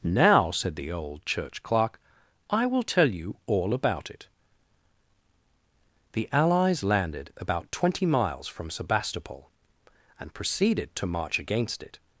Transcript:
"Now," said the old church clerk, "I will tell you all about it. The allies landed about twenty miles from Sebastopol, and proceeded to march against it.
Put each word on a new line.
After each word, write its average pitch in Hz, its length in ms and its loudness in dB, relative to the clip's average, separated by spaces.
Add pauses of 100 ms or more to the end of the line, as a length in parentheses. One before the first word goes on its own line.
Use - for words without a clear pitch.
"Now," 107 480 4
said 82 240 -4
the 73 160 -6
old 76 340 -8
church - 380 -6
clerk, 113 360 0 (500)
"I 226 160 2
will 254 180 0
tell 165 260 4
you 87 280 -6 (100)
all 101 260 2
about 120 360 -2
it. - 180 -16 (1900)
The 110 200 0
allies 175 500 4
landed 87 540 0
about - 340 -4
twenty 180 340 0
miles 113 420 0
from 82 220 -10
Sebastopol, 85 800 -4 (680)
and - 140 -12
proceeded - 640 0
to - 80 -4
march 85 340 -2
against 110 420 -2
it. - 180 -16 (200)